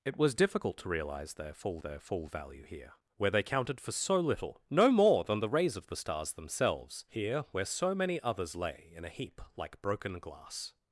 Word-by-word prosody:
It 135 - -4
was 150 -2 +5
difficult 200 - +2
to - - -9
realize 75 -3 -4
their 75 -1 -10
full 90 -1 -6
their 75 -1 -9
full 85 -1 -5
value 70 -2 -11
here - - -15 0.2
where 100 -1 +2
they 105 -2 +4
counted 135 -1 -1
for - - -7
so 190 -1 +3
little, 165 - -2
no 235 +8 +8
more 215 -2 +8
than 105 0 0
the 110 -1 -1
rays 160 - +3
of 95 - -10
the - - -8
stars 75 -1 -3
themselves, - - -2
here 115 +7 -2
where 95 +1 -1
so 185 - 0
many 180 -4 0
others 110 -8 -3
lay 85 -1 -6
in 85 0 -14
a 85 - -8
heap - - -10
like - - -10
broken 100 -3 -3
glass. - - -9
100 Hz, 210 wpm, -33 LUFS, -, 0.2 s, no